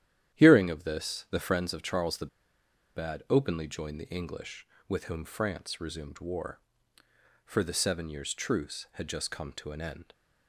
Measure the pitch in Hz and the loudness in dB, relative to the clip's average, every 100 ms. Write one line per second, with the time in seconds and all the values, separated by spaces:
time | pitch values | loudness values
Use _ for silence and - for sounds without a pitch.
0 | _ _ _ - 156 123 90 78 80 78 | _ _ _ 10 12 12 8 -2 -4 -4
1 | - - - 87 - 90 90 80 - 92 | -6 -10 -4 -4 0 0 0 -6 -4 -2
2 | 85 - 76 _ _ _ _ _ _ - | -2 -4 -8 _ _ _ _ _ _ -8
3 | 82 76 - 135 135 82 78 - 76 76 | -6 -8 2 2 2 -4 -6 -8 -8 -8
4 | - 87 82 - - - - - - 95 | -8 -8 -8 -10 -12 -14 -20 -20 -6 -6
5 | - 82 80 - 107 82 - - 82 78 | -4 -8 -8 -2 -2 -2 -10 -10 -8 -8
6 | 73 - 85 87 76 - _ _ _ - | -12 -12 -8 -6 -8 -12 _ _ _ -20
7 | - _ _ _ - - 82 - 101 85 | -20 _ _ _ -2 0 0 0 0 0
8 | 82 73 69 - - 107 69 - - - | -4 -8 -8 -8 -2 -2 -2 -10 -14 -10
9 | 78 78 - - 80 - 76 76 82 71 | -8 -6 -8 -8 -10 -10 -12 -8 -8 -10
10 | - - _ _ | -18 -20 _ _